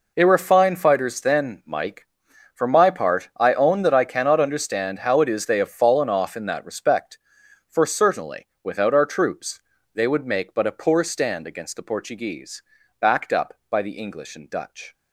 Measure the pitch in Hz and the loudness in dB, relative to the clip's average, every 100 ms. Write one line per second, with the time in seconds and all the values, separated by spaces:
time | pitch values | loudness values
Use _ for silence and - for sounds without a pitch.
0 | _ - 180 180 - 185 190 180 156 139 | _ 2 4 4 6 4 4 2 2 2
1 | 127 - 131 147 135 104 - 76 87 - | 0 -2 0 0 -2 -10 -10 -6 -6 -10
2 | _ _ _ _ _ _ 123 151 190 185 | _ _ _ _ _ _ 2 4 4 4
3 | 98 92 - - 123 - 143 196 185 135 | 0 0 -4 0 2 4 2 2 2 2
4 | 123 127 135 156 139 143 - 101 95 95 | 0 -2 0 2 0 -4 -6 -4 -4 -6
5 | 123 131 143 107 - 107 98 - 120 131 | 0 0 2 -2 -2 -2 -2 2 2 2
6 | 135 95 90 117 101 82 - - - 123 | 0 -2 -4 -8 -8 -8 -10 -4 0 0
7 | _ - _ _ _ _ _ - 151 - | _ -20 _ _ _ _ _ -2 -2 0
8 | 208 135 78 65 _ _ 95 87 101 143 | -2 -2 -12 -14 _ _ -10 -2 2 2
9 | 147 - 147 - - - _ _ _ 110 | 0 0 -2 -2 -14 -14 _ _ _ -4
10 | 117 147 131 98 92 - 107 - 165 165 | -2 -2 -2 -6 -4 -4 -4 -2 0 0
11 | 165 - 127 87 80 85 80 - - 107 | -2 -4 -4 -4 -10 -14 -12 -14 -6 -8
12 | - 110 113 73 67 - _ _ _ _ | -6 -10 -10 -10 -14 -20 _ _ _ _
13 | 107 127 - 95 - - _ 107 101 - | 0 0 -2 -2 -2 -12 _ -4 -4 -10
14 | 104 82 69 78 73 90 73 - - _ | -12 -14 -16 -18 -10 -10 -10 -18 -20 _
15 | _ | _